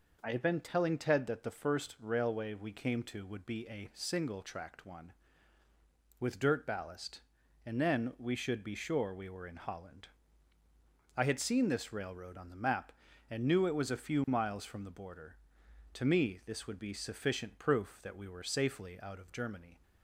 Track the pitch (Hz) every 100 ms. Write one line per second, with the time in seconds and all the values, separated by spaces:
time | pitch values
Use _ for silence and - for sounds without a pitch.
0 | _ _ 117 120 170 170 - 175 170 156
1 | - 147 120 110 - - 147 143 - -
2 | 107 117 120 110 110 104 107 101 127 120
3 | 117 104 95 101 92 113 117 107 101 -
4 | - 175 151 98 - 95 82 - 95 85
5 | 85 - _ _ _ _ _ _ _ _
6 | _ _ 123 113 139 151 - 101 80 90
7 | - - _ _ _ _ - 117 165 131
8 | 120 - 120 123 - 117 101 98 - 160
9 | 101 92 95 92 90 85 - 85 87 71
10 | - _ _ _ _ _ _ _ _ _
11 | _ - 131 131 - 247 233 123 - 107
12 | 92 90 90 92 90 92 123 107 - -
13 | - - _ 113 127 180 185 151 127 123
14 | - 151 135 123 107 101 - 104 98 90
15 | 95 87 92 - - - - - - -
16 | 131 175 120 92 - 110 - 95 104 98
17 | - 104 143 123 110 - - 131 98 -
18 | 98 95 98 90 - 139 135 - 92 90
19 | 98 95 90 - 120 98 85 82 _ _